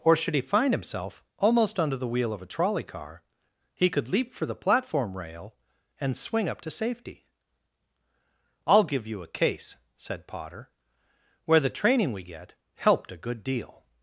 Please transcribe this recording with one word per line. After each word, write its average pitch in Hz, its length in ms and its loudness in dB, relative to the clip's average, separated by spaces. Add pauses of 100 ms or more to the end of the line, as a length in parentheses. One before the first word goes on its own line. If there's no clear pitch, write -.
Or 165 120 8
should 156 180 -2
he 143 80 0
find 247 320 2
himself 98 500 -6 (140)
almost 226 420 2
under 147 160 0
the 127 120 -4
wheel 120 260 0
of 92 80 -6
a 92 60 -12
trolley 185 360 -2
car, 78 400 -12 (520)
he 180 140 2
could 123 200 0
leap 233 240 0
for - 140 -4
the 113 80 -4
platform 151 640 0
rail 85 400 -10 (420)
and 135 180 -2
swing 220 320 -2
up 107 140 -6
to 160 80 -6
safety. - 560 -6 (1400)
"I'll 196 180 8
give 117 220 -4
you 104 160 -6
a 82 40 -10
case," - 500 -2 (200)
said - 300 -8
Potter, 87 440 -12 (760)
"where 160 160 6
the 135 80 0
training 214 440 2
we 95 100 -6
get 87 320 -14 (200)
helped - 360 2
a 90 60 -10
good 113 260 -6
deal. - 440 -6 (160)